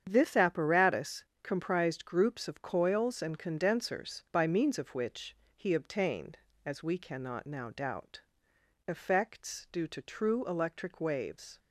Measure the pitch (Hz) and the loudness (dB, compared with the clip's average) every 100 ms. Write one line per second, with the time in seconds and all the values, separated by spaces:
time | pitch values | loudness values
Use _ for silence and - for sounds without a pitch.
0 | - 220 320 247 180 - 151 170 190 110 | 4 4 6 4 4 4 2 6 6 4
1 | 143 - _ _ - 185 - 175 170 160 | -4 -10 _ _ -4 -4 0 2 2 0
2 | - 175 220 - - - - 180 180 202 | -2 2 2 2 -10 -10 -2 2 4 2
3 | 240 247 165 160 175 156 185 233 - - | 0 -2 -6 -6 -6 2 2 2 -2 -8
4 | - - _ 170 160 180 294 247 135 131 | -10 -16 _ 2 4 4 2 0 -6 -4
5 | 120 - - _ _ _ 202 160 - 214 | -4 -6 -16 _ _ _ 0 0 0 -2
6 | 185 98 71 - _ _ 151 143 160 180 | 0 -2 -8 -16 _ _ -10 -6 -4 -4
7 | - 131 127 120 - 143 117 - 139 95 | -6 -8 -6 -8 -8 -8 -8 -6 -6 -6
8 | - - _ _ _ _ _ _ - 170 | -10 -20 _ _ _ _ _ _ -10 -8
9 | - 185 226 - - - - 175 160 - | 2 2 2 -8 -14 -14 -8 -6 -6 -8
10 | - - 220 233 247 170 165 - 180 - | -12 -2 0 0 -2 -2 -2 -4 -12 -4
11 | 160 143 95 - - - _ | -2 -2 -4 -10 -18 -20 _